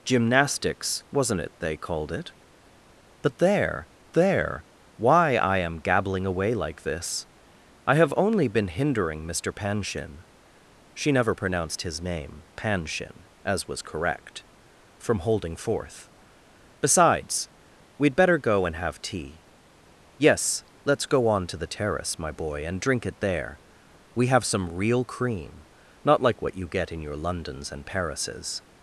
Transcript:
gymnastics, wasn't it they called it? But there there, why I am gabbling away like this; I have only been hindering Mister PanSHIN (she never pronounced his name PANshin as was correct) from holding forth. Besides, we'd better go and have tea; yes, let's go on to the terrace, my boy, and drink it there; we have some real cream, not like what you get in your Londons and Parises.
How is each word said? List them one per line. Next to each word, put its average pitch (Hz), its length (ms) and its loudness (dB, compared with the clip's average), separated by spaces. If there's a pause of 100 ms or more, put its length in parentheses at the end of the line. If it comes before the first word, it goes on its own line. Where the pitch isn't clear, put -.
gymnastics, 123 1040 2
wasn't 113 300 0
it - 180 -8
they 78 180 -4
called 78 340 -6
it? 120 220 -8 (880)
But - 160 0
there 135 500 2 (240)
there, 160 520 2 (320)
why 147 380 6
I 95 240 2
am 82 220 -2
gabbling 95 440 2
away 98 300 0
like 80 280 -6
this; - 440 -6 (600)
I 131 80 6
have 156 220 6
only 196 300 4
been 104 220 2
hindering 87 580 -2
Mister 87 240 -4
PanSHIN 92 720 -6 (720)
(she - 180 -2
never 117 240 4
pronounced 87 460 -2
his 80 200 -8
name 82 440 -8 (100)
PANshin - 680 -6 (200)
as 95 220 -2
was 67 160 -10
correct) - 640 -6 (520)
from 107 240 0
holding 90 360 -2
forth. - 520 -6 (720)
Besides, 143 680 4 (480)
we'd 139 180 2
better 180 240 6
go 101 260 4
and 82 120 -2
have 85 240 -6
tea; 78 420 -10 (720)
yes, - 460 2 (220)
let's 143 220 0
go 127 200 4
on 101 220 2
to - 80 -10
the 82 100 -6
terrace, - 500 -4
my 80 140 -6
boy, 73 340 -6
and 90 160 -4
drink 127 240 0
it 92 140 -6
there; 76 400 -4 (560)
we 120 120 2
have 127 180 4
some 90 280 -2
real 113 300 0
cream, 90 640 -6 (400)
not 143 160 6
like 117 200 2
what - 140 -4
you 90 140 -6
get 87 240 -2
in 80 80 -6
your 73 160 -8
Londons 76 560 -6
and 71 120 -12
Parises. - 800 -6 (200)